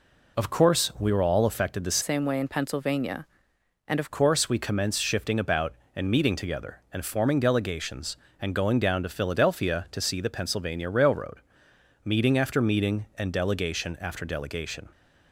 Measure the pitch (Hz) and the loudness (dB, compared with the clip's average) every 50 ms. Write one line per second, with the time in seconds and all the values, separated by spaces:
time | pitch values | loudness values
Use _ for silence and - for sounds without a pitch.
0 | _ _ _ _ _ _ _ - 104 - - - 165 170 170 - - - - - | _ _ _ _ _ _ _ -4 -4 -2 4 6 6 6 6 4 0 -2 -2 0
1 | 104 104 101 98 92 85 87 104 113 110 - - 98 - - 101 90 110 - - | 0 2 4 4 4 4 4 4 4 2 2 0 -2 -2 -2 -4 -4 -2 -2 -2
2 | - - 147 143 143 139 135 135 135 135 - 147 139 - - 143 135 139 143 143 | -2 0 -2 0 0 0 0 -2 -2 -2 -2 -2 -2 -2 -4 -4 -2 -2 -2 0
3 | 127 87 98 - 160 _ _ _ _ _ _ _ _ _ _ _ _ - - - | -2 -4 -6 -8 -10 _ _ _ _ _ _ _ _ _ _ _ _ -4 -2 -2
4 | 147 - - - 139 147 160 147 - - 123 110 - - 107 98 98 107 104 - | -2 -4 2 4 4 4 6 4 2 0 0 0 0 0 0 0 0 0 0 -2
5 | - - - 101 - - 110 110 101 - 87 78 80 80 - _ _ _ _ 95 | -2 0 0 0 0 0 -2 0 0 0 0 0 0 -2 -6 _ _ _ _ -4
6 | 95 95 107 147 156 123 98 - - 90 78 65 - 50 - - _ _ - 92 | -2 2 2 2 2 2 0 0 -2 -4 -4 -6 -6 -12 -16 -18 _ _ -12 -10
7 | 87 - - 107 110 135 147 147 120 123 127 120 104 95 85 80 - - - 65 | -10 -4 -2 0 0 2 2 2 2 2 2 2 0 -2 -6 -6 -8 -8 -10 -10
8 | 73 - - _ _ _ _ _ 98 98 90 98 95 104 120 123 101 95 92 92 | -10 -10 -12 _ _ _ _ _ -6 -2 0 0 2 2 2 4 4 2 2 2
9 | 90 90 - - 101 90 90 92 135 185 185 - 104 90 82 85 87 - - 98 | -2 -4 -4 -2 -2 0 2 4 2 2 2 0 -2 -2 -2 -2 -4 -8 -8 -6
10 | - - 98 90 92 113 - - 90 - - 104 87 85 82 85 85 90 98 117 | -4 -4 -4 -4 -4 -4 -4 -4 -6 -4 -4 -4 -4 -4 -4 -4 -6 -2 2 4
11 | 139 143 110 78 - - - - _ _ _ _ _ _ _ _ _ _ _ _ | 4 4 4 0 -6 -10 -12 -18 _ _ _ _ _ _ _ _ _ _ _ _
12 | _ 104 107 110 113 127 135 131 131 - - 143 120 107 104 104 101 101 104 107 | _ 0 0 2 4 4 4 2 0 0 2 2 2 4 4 4 2 2 0 -2
13 | 107 - _ - 104 95 87 90 90 98 101 90 92 82 80 - - 87 85 - | -4 -8 _ -6 -4 -2 0 0 0 0 0 0 -2 -4 -4 -4 -6 -6 -8 -6
14 | 95 87 - - 87 82 82 73 71 73 - 85 78 76 - - - - _ _ | -8 -8 -8 -8 -6 -6 -6 -6 -6 -6 -6 -8 -6 -8 -10 -12 -14 -18 _ _
15 | _ _ _ _ _ _ | _ _ _ _ _ _